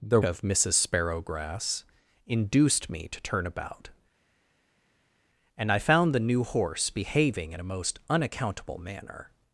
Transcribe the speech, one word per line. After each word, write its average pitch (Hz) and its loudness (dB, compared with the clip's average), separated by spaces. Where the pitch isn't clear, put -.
The 107 4
of 87 -2
Missus 95 2
Sparrowgrass 82 -2
induced 120 2
me 82 -8
to - -12
turn 92 -2
about, - -8
and 107 0
I 101 4
found 160 6
the 120 4
new 120 2
horse 90 0
behaving 107 0
in 85 -10
a 90 -8
most 95 -4
unaccountable 131 -2
manner. - -12